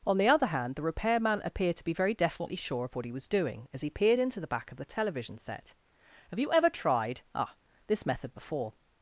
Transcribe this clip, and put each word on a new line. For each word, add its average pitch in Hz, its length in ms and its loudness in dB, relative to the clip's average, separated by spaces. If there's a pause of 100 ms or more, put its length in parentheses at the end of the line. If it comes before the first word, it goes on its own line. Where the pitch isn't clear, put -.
On 196 120 2
the 196 100 6
other 277 200 6
hand, 131 280 -2
the 156 60 -6
repairman 220 600 0
appeared 175 340 0
to - 60 -12
be 165 100 -2
very 190 200 2
definitely - 420 -2
sure 123 300 -4
of - 100 -12
what 123 100 -4
he 120 60 -6
was 135 160 -6
doing, 127 480 0
as 135 80 -4
he 147 80 -2
peered 226 300 4
into 254 220 0
the 156 80 -6
back - 220 -4
of 127 80 -14
the 143 80 -8
television 175 520 -4
set. - 360 -10 (560)
"Have 180 100 -4
you 285 120 0
ever 330 180 6
tried... 123 520 0 (120)
ah, 120 200 -4 (340)
this 214 180 0
method 139 280 -4
before?" 135 400 -6 (280)